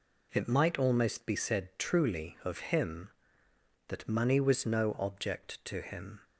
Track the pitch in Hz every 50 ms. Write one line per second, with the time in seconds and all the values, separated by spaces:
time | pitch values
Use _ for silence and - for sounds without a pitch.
0 | _ _ _ _ _ _ - 139 - - 123 135 156 175 170 - 131 131 123 120
1 | 120 107 - - _ - 104 - - - 113 101 92 - _ - - - - 175
2 | 156 120 90 80 78 85 - - - 92 85 - - - - 160 120 82 80 82
3 | 90 98 _ _ _ _ _ _ _ _ _ _ _ _ _ _ _ - 95 -
4 | - - 110 113 117 123 135 139 135 135 131 - - 113 113 110 110 107 - -
5 | 98 101 95 - - 104 92 - _ - - - _ - 104 90 - - - 90
6 | 90 98 104 104 - _ _